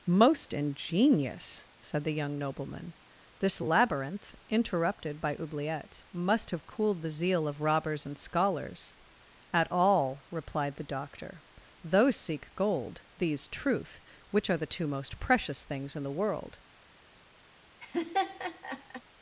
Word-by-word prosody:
"Most 230 - +6
ingenious!" 145 - +2
said 150 0 -4
the 155 - 0
young 145 -1 -3
nobleman. 140 +4 -7 0.4
"This 195 -1 +2
labyrinth, 175 - +2 0.2
interrupted 170 -8 0
by 150 -2 -1
oubliettes, 155 -1 -5
must 190 +5 +1
have 175 -4 -5
cooled 210 -6 -1
the 160 - -3
zeal 170 0 +1
of 145 0 -5
robbers 155 -1 +2
and 145 0 -8
scholars." 180 0 -1 0.6
"at 165 -1 +3
all," 175 -7 +4
replied 150 -3 -3
the 155 - -7
doctor. 140 0 -8 0.4
"Those 205 +10 +6
seek 155 -3 0
gold, 200 +2 -1 0.2
these 150 -6 0
truth, 280 - -2 0.3
which 210 0 +2
are 180 - +3
the 160 - -3
two 165 0 -1
most 140 -1 -4
precious 205 - +2
things 140 -1 -7
in 150 - -5
the 140 0 -4
world." 200 +8 -3
160 Hz, 125 wpm, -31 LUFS, 145-190 Hz, 0.6 s, Most